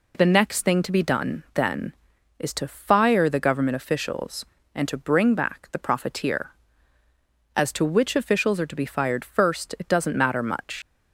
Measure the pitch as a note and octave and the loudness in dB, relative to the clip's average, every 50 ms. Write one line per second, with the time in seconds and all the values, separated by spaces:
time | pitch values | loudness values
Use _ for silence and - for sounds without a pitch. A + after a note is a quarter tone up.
0 | _ _ - - F3+ F3 F3+ G3 G#3+ _ - - - F#3+ F3+ F3+ F3+ - F#3 F#3+ | _ _ 0 2 4 6 6 4 4 _ -2 -2 0 2 2 2 0 0 0 0
1 | E3+ - C3+ - - - D#3+ D#3+ - _ _ - B2+ F#2 C2 D2+ F2 - - _ | 0 0 0 -2 -2 -6 -8 -8 -12 _ _ 0 0 0 -2 -4 -8 -10 -12 _
2 | _ _ _ _ _ _ _ _ - - - - C#3 C#3 - - - - G3+ G3+ | _ _ _ _ _ _ _ _ -10 -8 -6 -8 -10 -10 -12 -20 2 2 4 4
3 | A3 A#3 A#3 G3 E3 D#3 C#3+ C#3 - C#3 C3 C#3 C3+ C3 B2 C3 - - D#3 C#3+ | 6 4 4 4 2 2 0 2 0 0 2 2 0 -2 -2 -4 -4 -4 -4 -4
4 | - - - - - - - - - _ _ _ _ _ _ - C#3+ - - C#3 | -2 -6 -6 -8 -8 -10 -10 -14 -14 _ _ _ _ _ _ -6 -4 -4 -4 -8
5 | _ - D3 E3 G#3+ A#3+ A3+ F3 C#3+ - - - - _ - - - - B2 - | _ 0 2 4 4 4 2 2 0 -4 -6 -10 -16 _ -12 -8 -2 -2 -2 -2
6 | - D#3 - - - C3+ E2 - - - _ _ _ _ _ _ _ _ _ _ | -2 -8 -8 -4 -4 -2 -4 -4 -6 -10 _ _ _ _ _ _ _ _ _ _
7 | _ _ _ _ _ _ _ _ _ _ _ - D3+ C#3+ - - D#3+ D3+ D#3+ G#3+ | _ _ _ _ _ _ _ _ _ _ _ -2 -2 0 0 -2 -2 2 2 2
8 | B3+ - - C#4+ A#3+ - G#3 G3 - G#3+ G#3 F3 E3 D3+ - D3+ C#3 C#3 - - | 2 2 0 -2 0 0 0 0 2 0 0 -2 -4 -6 -4 -6 -6 -4 -2 -2
9 | C#3 C3 B2 B2 - - _ - G3 F3 E3 - - - - - F3+ _ F3+ F3 | -2 0 -2 -4 -6 -4 _ 2 2 2 2 -2 -10 -12 -12 -12 -2 _ 0 0
10 | - D#3 C#3+ C3+ C3 C3 B2 B2 A#2+ A2+ - - _ - - - - _ _ _ | 0 0 2 2 2 2 2 -2 -2 -2 -4 -6 _ -12 -14 -14 -14 _ _ _
11 | _ _ | _ _